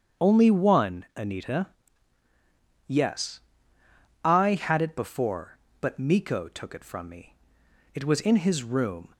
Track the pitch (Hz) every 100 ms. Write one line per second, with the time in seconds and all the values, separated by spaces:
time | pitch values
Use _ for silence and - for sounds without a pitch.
0 | _ _ 185 220 226 190 202 175 101 90
1 | - - 104 95 - 139 190 _ _ _
2 | _ _ _ _ _ _ _ _ - 135
3 | 123 - - - _ _ _ _ _ _
4 | _ _ 165 175 202 196 - 160 160 -
5 | 110 - 117 90 80 _ _ _ 135 -
6 | 135 196 - 113 82 - 101 - - 95
7 | 87 85 - _ _ _ _ _ _ 143
8 | 143 151 208 226 175 160 117 131 113 85
9 | 90